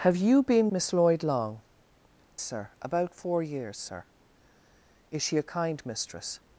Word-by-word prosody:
"Have 180 -1 +5
you 235 +9 +7
been 235 -5 +5
Miss 185 -1 0
Lloyd 170 -1 +5
long?" 115 -7 -1 0.8
"Sir; 105 0 -7
about 175 0 -2
four 175 -2 -1
years, 135 -10 -7
sir." - - -9 1.1
"Is 155 -3 -3
she 160 - +1
a 150 - +2
kind 165 -3 -3
mistress?" 110 -2 -6
165 Hz, 145 wpm, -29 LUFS, 135-180 Hz, 1.1 s, you